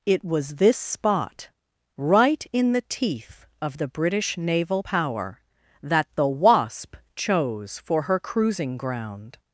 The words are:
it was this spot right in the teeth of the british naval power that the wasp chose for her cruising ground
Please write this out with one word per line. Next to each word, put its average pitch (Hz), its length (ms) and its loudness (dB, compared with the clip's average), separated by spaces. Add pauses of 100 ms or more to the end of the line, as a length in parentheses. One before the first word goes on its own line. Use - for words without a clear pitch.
it 190 200 2
was 151 300 -2
this 202 220 6
spot - 720 -4 (460)
right 214 480 2 (100)
in 247 180 2
the 247 160 -2
teeth - 600 -6 (120)
of 147 180 -6
the 151 100 -2
british 175 500 -2
naval 170 460 0
power 117 580 -4 (420)
that 156 340 2
the 147 120 2
wasp 143 720 2 (180)
chose 123 640 -2
for 160 240 -2
her 185 160 0
cruising 185 560 -2
ground 117 600 -8 (160)